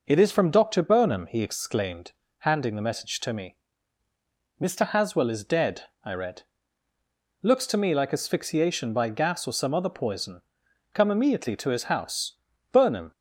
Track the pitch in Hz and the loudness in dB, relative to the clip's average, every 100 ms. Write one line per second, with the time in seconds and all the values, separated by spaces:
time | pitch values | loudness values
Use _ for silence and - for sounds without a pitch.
0 | - 147 202 - 175 202 214 - 165 220 | 2 4 6 4 4 4 4 0 4 4
1 | 220 98 87 117 104 - - 113 98 85 | 4 0 -2 -2 -2 -4 -4 -2 -2 -6
2 | 87 _ _ _ 156 156 123 107 113 110 | -16 _ _ _ -2 0 -2 -2 -4 -4
3 | - - - 110 90 _ _ _ _ _ | -8 -8 -6 -6 -10 _ _ _ _ _
4 | _ _ _ _ _ _ 185 - 208 214 | _ _ _ _ _ _ -6 -2 0 2
5 | 202 170 123 110 101 165 131 95 - _ | 0 0 0 -2 0 0 0 -2 -18 _
6 | 107 92 90 92 _ _ _ _ _ _ | -10 -6 -6 -10 _ _ _ _ _ _
7 | _ _ _ _ 202 254 - 208 196 143 | _ _ _ _ 2 2 2 0 2 2
8 | 139 147 - 175 - 156 170 - 120 113 | 0 -2 -2 -4 -2 0 0 -2 -2 0
9 | 117 107 160 175 - - 139 156 185 - | -2 0 -2 -2 -6 -4 -2 0 -2 -4
10 | 120 95 - 90 _ _ _ _ _ - | -4 -4 -8 -12 _ _ _ _ _ 0
11 | 208 202 285 208 - 101 139 120 - 151 | 2 4 2 2 -2 -4 -2 -4 -2 -4
12 | - - - _ _ _ _ 254 254 104 | -4 -8 -8 _ _ _ _ 4 4 0
13 | 82 _ | -8 _